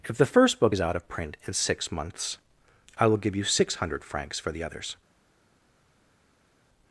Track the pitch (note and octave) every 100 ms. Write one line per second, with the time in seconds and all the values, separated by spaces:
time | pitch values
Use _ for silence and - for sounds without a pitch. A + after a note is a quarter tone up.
0 | - A2+ C3+ B3 B3+ - A2+ G2 E2+ F2
1 | - - D#2+ D#2 - - - - - E2
2 | D#2+ - - - _ _ _ _ - -
3 | A2+ G#2+ G#2+ F#2+ G2 - A#2+ - E2+ C#2+
4 | - D#2 C#2+ - - D#2+ D#2+ - - -
5 | _ _ _ _ _ _ _ _ _ _
6 | _ _ _ _ _ _ _ _ _